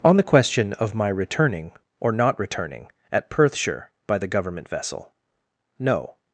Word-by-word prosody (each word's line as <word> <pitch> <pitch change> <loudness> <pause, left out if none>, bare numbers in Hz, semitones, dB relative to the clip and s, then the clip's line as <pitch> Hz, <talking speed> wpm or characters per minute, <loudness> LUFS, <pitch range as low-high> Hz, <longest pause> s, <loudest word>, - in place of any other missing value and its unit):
On 170 +4 +8
the 195 - +6
question 125 - +4
of 110 -1 -3
my 105 -2 0
returning, 95 - -1 0.3
or 115 - +1
not 120 +2 +2
returning, - - -6 0.2
at - - -1
Perthshire 150 -2 +1 0.2
by 105 - +1
the 100 - -5
Government 90 -4 -4
vessel? - - -7 0.7
No. - - -1
110 Hz, 150 wpm, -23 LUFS, 95-135 Hz, 0.7 s, On